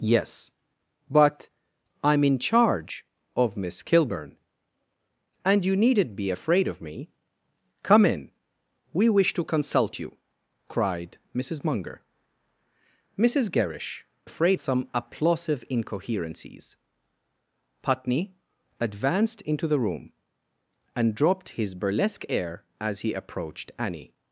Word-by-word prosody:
"Yes; 115 +1 +1 0.6
but 150 0 +5 0.5
I'm 145 0 +5
in 140 -2 +4
charge 220 - +2 0.3
of 120 -4 +2
Miss 95 -4 -5
Kilburn, 150 - +2 1.1
and 200 0 +4
you 190 +1 +2
needn't 205 - +3
be 100 -1 -2
afraid 170 - +2
of - - -6
me. 80 -1 -10 0.7
Come - - +8
in. - - +1 0.6
We 210 +7 +4
wish 200 -3 +4
to 170 - 0
consult 145 -8 0
you," - - -9 0.5
cried 85 -3 -3 0.2
Missus 135 +4 -3
Munger. 130 - -3 1.1
Missus 240 +2 +3
Gerrish - - -2 0.2
afraid 180 +3 +1
some 130 -1 -1
applausive 155 +3 -1
incoherencies. 105 -7 -5 1.1
Putney 130 +9 -1 0.4
advanced 140 - 0
into 155 -2 -2
the 150 -3 +2
room, 110 - -4 0.8
and 115 -2 +2
dropped 175 - 0
his 100 -4 -2
burlesque 100 - -1
air 85 -1 -3 0.2
as 105 -1 -3
he 110 - -2
approached 85 -4 -8
Annie. - - -6
135 Hz, 110 wpm, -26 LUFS, 105-175 Hz, 1.1 s, Come